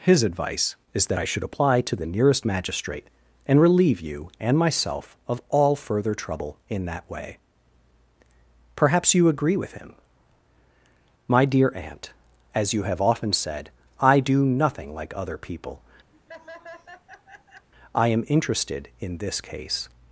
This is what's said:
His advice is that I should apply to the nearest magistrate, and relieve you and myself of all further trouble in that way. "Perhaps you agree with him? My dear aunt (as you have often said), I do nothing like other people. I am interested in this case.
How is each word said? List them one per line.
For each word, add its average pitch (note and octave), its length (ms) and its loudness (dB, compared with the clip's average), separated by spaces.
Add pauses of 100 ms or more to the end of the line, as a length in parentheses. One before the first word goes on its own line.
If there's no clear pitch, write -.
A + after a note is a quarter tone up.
His F3 220 6
advice E2 540 -4 (180)
is G2 120 0
that F#2 120 -2
I C#2+ 80 -4
should - 180 -4
apply C3 380 2
to - 120 -4
the E2+ 120 -6
nearest A#2 420 2
magistrate, F2+ 640 -4 (380)
and C#3 120 6
relieve E3+ 400 4
you D2+ 300 -10 (100)
and A#2+ 160 0
myself C#3 640 -2 (100)
of B2 220 -4
all C#3+ 260 4
further G#2+ 380 -2
trouble D2+ 460 -8 (100)
in F#2+ 160 -4
that E2 240 -8
way. - 300 -12 (1400)
"Perhaps D#3+ 400 4
you E3+ 120 6
agree D#3 300 0
with - 160 -6
him? - 220 -18 (1300)
My C3 180 6
dear C3 280 2
aunt D#2 380 -14 (420)
(as G#2+ 200 -2
you G#2 100 -2
have F#2 180 -4
often G#2+ 320 0
said), D2+ 380 -8 (280)
I C3+ 200 6
do C3+ 260 2
nothing C3 480 -2
like D#2 220 -12
other E2+ 200 -6
people. C#2+ 460 -12 (2000)
I A#2 140 2
am A2+ 200 2
interested A#2 600 -2 (140)
in F2 160 -6
this F#2+ 240 -6
case. - 480 -10 (220)